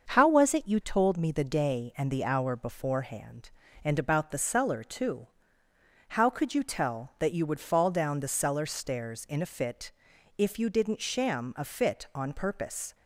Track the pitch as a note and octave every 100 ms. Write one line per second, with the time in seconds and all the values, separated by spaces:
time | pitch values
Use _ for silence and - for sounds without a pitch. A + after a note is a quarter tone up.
0 | - - D4+ D4+ C#4+ D#4+ G3 G#3+ - G3+
1 | F#3+ F3 D#3+ D3+ C#3 D3+ D3 B2 A#2+ -
2 | C#3 C3 A#2+ C3+ C3 A#2+ B2 - C3+ C3
3 | C3 G#2+ A2+ A#2+ - - - - D3+ D3+
4 | D3+ D#3 D#3 C#3 - A#3+ C4 A#2 A2+ -
5 | B3+ B2 A2+ _ _ _ _ _ _ _
6 | _ - A#3+ - C#4 C#4+ C4+ - C3+ A2+
7 | B2+ _ D#3 E3+ D#3 D3 - E3 F3+ F3
8 | D3+ C#3+ C#3 - D3 C#3+ D#3 - - B2
9 | A#2 A2+ - D3 F3+ - A#2+ - - _
10 | _ - _ - G3+ G#3+ A3+ A3 G#3+ G#3+
11 | - - C4 B2+ B2 A#2+ C#3+ - D3 -
12 | - C3 C3+ - F#3+ - - - - _